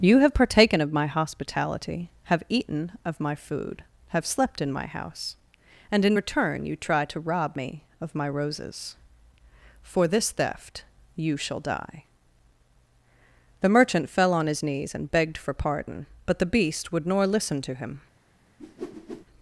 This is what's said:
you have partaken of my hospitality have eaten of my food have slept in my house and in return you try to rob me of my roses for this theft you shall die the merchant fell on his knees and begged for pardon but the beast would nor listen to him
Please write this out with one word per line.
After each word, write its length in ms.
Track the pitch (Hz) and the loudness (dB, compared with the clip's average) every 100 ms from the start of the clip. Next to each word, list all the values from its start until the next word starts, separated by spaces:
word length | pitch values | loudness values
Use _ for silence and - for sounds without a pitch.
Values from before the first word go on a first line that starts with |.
you 140 | 180 254 | 10 8
have 120 | 285 | 8
partaken 480 | - 247 - 220 170 | 6 6 8 6 6
of 100 | 147 | 2
my 140 | 151 | 0
hospitality 1040 | 151 156 156 - 143 147 147 - - 170 175 _ | 0 0 -2 -4 -6 -4 -4 -4 -8 -8 -10 _
have 180 | - 170 - | -2 -2 0
eaten 440 | 233 - 151 170 - | -4 -2 -4 -4 -8
of 140 | 175 156 | -10 -4
my 160 | 147 | -6
food 480 | 147 - 151 50 - - _ - | -6 -6 -6 -6 -10 -16 _ -4
have 180 | 170 | -4
slept 340 | - - 262 - | -2 0 0 0
in 120 | 143 | -6
my 160 | 135 - | -4 -8
house 480 | - 165 - - - _ _ _ - - | -10 -12 -10 -12 -12 _ _ _ -20 -2
and 120 | 208 | 2
in 140 | 202 | 4
return 520 | 208 - 311 196 143 147 | 2 0 -2 0 -2 -6
you 100 | 151 | -8
try 280 | - 156 147 | 0 0 0
to 120 | 160 | -6
rob 400 | 160 175 151 151 | -4 -2 -2 -4
me 300 | 131 151 _ _ | -8 -10 _ _
of 120 | 165 | -8
my 140 | 151 143 | -4 -4
roses 680 | 143 147 151 - - - - - - - _ - - - - - | -4 -4 -6 -12 -12 -14 -16 -20 -20 -20 _ -20 -20 -20 -20 -4
for 200 | 185 | 0
this 260 | 170 214 - | 2 2 -2
theft 520 | - 135 - - - - - - - | -2 -4 -4 -16 -18 -20 -20 -16 -4
you 220 | 160 143 | -2 -2
shall 240 | - 123 | -4 -6
die 420 | 147 87 50 156 _ _ _ _ _ _ _ _ _ _ _ _ _ _ _ _ | -4 -6 -8 -18 _ _ _ _ _ _ _ _ _ _ _ _ _ _ _ _
the 80 | 196 | 4
merchant 400 | 226 254 175 147 | 6 6 2 0
fell 240 | - 185 | 2 4
on 140 | 170 156 | 4 0
his 140 | 151 | -2
knees 320 | 151 139 147 | -2 -4 -6
and 160 | - 151 | -8 0
begged 280 | 170 160 156 | 0 0 -4
for 160 | - | -8
pardon 540 | - 151 143 - - - - | -4 -2 -4 -6 -12 -14 -10
but 140 | - 180 | -4 -2
the 120 | 175 | 2
beast 400 | 233 160 - - | 2 0 -2 -4
would 160 | 170 156 | -4 0
nor 180 | 190 | 0
listen 360 | 196 208 - 143 | 2 0 -2 -6
to 120 | 139 | -6
him 280 | 127 123 139 _ _ _ _ _ _ - - - - - - - _ | -8 -10 -12 _ _ _ _ _ _ -20 -14 -14 -14 -16 -16 -18 _